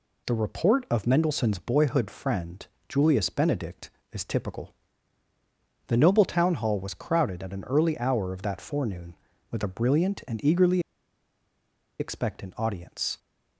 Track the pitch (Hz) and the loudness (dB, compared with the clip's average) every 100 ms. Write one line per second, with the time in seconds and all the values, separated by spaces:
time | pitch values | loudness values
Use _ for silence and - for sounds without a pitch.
0 | _ _ - 113 104 - 180 262 - 113 | _ _ -4 -2 -2 0 2 2 2 0
1 | 120 135 156 - 117 92 - 135 147 135 | 4 2 2 0 0 0 0 2 2 2
2 | 107 - 139 107 85 90 - _ _ 135 | -2 -6 -4 -2 -4 -12 -18 _ _ 0
3 | 156 127 - - 165 104 85 - - _ | 4 2 0 0 0 0 -4 -10 -20 _
4 | _ 104 - 131 92 - 76 _ _ _ | _ -12 -4 -4 -4 -10 -14 _ _ _
5 | _ _ _ _ _ _ _ _ - 120 | _ _ _ _ _ _ _ _ -2 4
6 | 160 202 185 - 180 143 110 104 95 - | 6 6 4 2 2 0 0 -2 -4 -10
7 | - 165 127 90 92 98 - 139 165 151 | -2 0 0 -2 -6 -8 0 2 2 0
8 | 123 123 92 92 101 92 - 147 123 90 | 0 0 -2 -4 -4 -6 -6 -4 -2 -4
9 | 85 - _ _ _ 117 98 92 120 147 | -10 -16 _ _ _ -4 -4 0 2 2
10 | 185 196 - 113 143 175 180 180 - _ | 0 -4 -6 0 2 4 4 2 -4 _
11 | _ _ _ _ _ _ _ _ _ - | _ _ _ _ _ _ _ _ _ -8
12 | - - 113 - 92 - 113 95 87 - | -8 -2 -4 -2 -10 -4 -4 -4 -10 -8
13 | - - _ _ _ | -8 -8 _ _ _